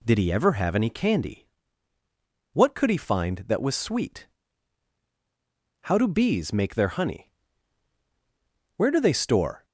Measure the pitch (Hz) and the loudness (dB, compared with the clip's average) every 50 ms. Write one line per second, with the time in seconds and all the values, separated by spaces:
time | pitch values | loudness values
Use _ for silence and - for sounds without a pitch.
0 | - 113 117 104 95 85 85 107 160 202 151 101 92 87 85 104 110 113 - - | 2 2 2 2 2 0 0 2 2 2 2 2 -2 0 0 0 -2 -2 -4 -2
1 | 180 208 220 165 - - - - _ _ _ _ _ _ _ _ _ _ _ _ | 0 0 0 0 -2 -4 -10 -14 _ _ _ _ _ _ _ _ _ _ _ _
2 | _ _ _ _ _ _ _ _ _ _ _ 135 240 285 _ - 285 226 202 156 | _ _ _ _ _ _ _ _ _ _ _ 2 2 2 _ -2 0 0 0 -2
3 | - - 104 92 85 90 92 98 95 113 110 - 120 139 135 - - - 220 247 | -2 -2 -2 0 0 -2 -4 -6 -2 -4 -2 -2 -2 -4 -4 -6 -8 -6 -4 -4
4 | 190 - _ - - _ _ _ _ _ _ _ _ _ _ _ _ _ _ _ | -4 -6 _ -18 -20 _ _ _ _ _ _ _ _ _ _ _ _ _ _ _
5 | _ _ _ _ _ _ _ _ _ _ _ _ _ _ _ _ _ - 180 214 | _ _ _ _ _ _ _ _ _ _ _ _ _ _ _ _ _ -2 0 2
6 | 262 214 156 - 247 240 120 90 78 - - 104 101 95 - 110 101 92 - - | 2 0 2 0 2 2 0 -2 -2 -2 0 0 0 0 2 0 0 0 0 -2
7 | 185 120 - - - _ _ _ _ _ _ _ _ _ _ _ _ _ _ _ | -2 -2 -4 -8 -14 _ _ _ _ _ _ _ _ _ _ _ _ _ _ _
8 | _ _ _ _ _ _ _ _ _ _ _ _ _ _ _ - 196 269 294 330 | _ _ _ _ _ _ _ _ _ _ _ _ _ _ _ 0 0 2 2 4
9 | 262 185 139 - - - 123 98 82 67 - - _ _ | 2 2 2 0 0 0 2 2 2 -2 -6 -10 _ _